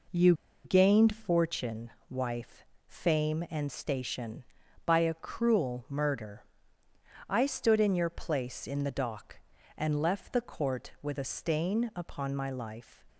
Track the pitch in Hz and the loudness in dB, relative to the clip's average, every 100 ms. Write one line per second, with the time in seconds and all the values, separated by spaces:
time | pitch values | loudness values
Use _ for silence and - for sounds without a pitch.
0 | - 175 180 170 _ _ - 185 190 208 | -4 6 6 6 _ _ 2 6 6 8
1 | 220 214 - 170 165 - 117 110 117 - | 6 4 0 2 2 -2 -6 -6 -10 -16
2 | _ 127 123 120 - - - - _ - | _ -4 -2 -4 -8 -20 -20 -20 _ -4
3 | 175 156 151 156 170 160 147 - - 135 | 0 2 2 -2 -4 -4 -4 -6 -4 -4
4 | 127 - 113 151 - - - - - 165 | -4 -6 -8 -10 -16 -20 -20 -8 2 2
5 | 165 160 - - 233 220 131 123 - 139 | 2 -2 -10 -2 2 2 0 -4 -6 -2
6 | 147 135 107 104 - _ _ _ _ _ | 0 -2 -6 -12 -20 _ _ _ _ _
7 | _ - - 208 277 - 226 214 208 185 | _ -20 -4 0 0 0 2 4 4 2
8 | 170 - - 143 123 - - 143 143 135 | 0 -4 -2 -2 -2 -8 -6 -2 -2 -2
9 | 123 107 - - - - - - 156 147 | -4 -4 -14 -20 -20 -20 -20 -6 -2 0
10 | 160 202 - 247 - - 139 127 - - | 0 -2 -2 -4 -4 -4 -2 -2 -8 -10
11 | 147 143 135 - - 156 175 214 233 - | -8 -6 -8 -8 -2 -2 0 -2 -2 -6
12 | 170 - 139 139 135 127 113 110 - - | -10 -6 -4 -4 -4 -6 -8 -10 -16 -20
13 | - | -20